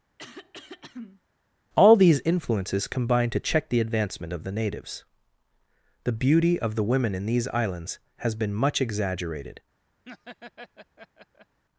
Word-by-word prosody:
All 215 +3 +9
these 175 -8 +6
influences 110 - -1
combine 120 -1 0
to - - -2
check 155 -2 -1
the 120 - +2
advancement 105 -7 -3
of 85 -3 -7
the 95 - -7
natives. 105 0 -6 1.0
The 120 - -2
beauty 165 +9 +2
of 110 -2 -4
the 110 - 0
women 120 -2 0
in 95 +3 -6
these 120 +2 -1
islands 95 -8 -4 0.2
has 115 -2 -3
been 110 -2 -4
much 140 +7 0
exaggerated. 95 - -5
115 Hz, 115 wpm, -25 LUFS, 100-130 Hz, 1.0 s, All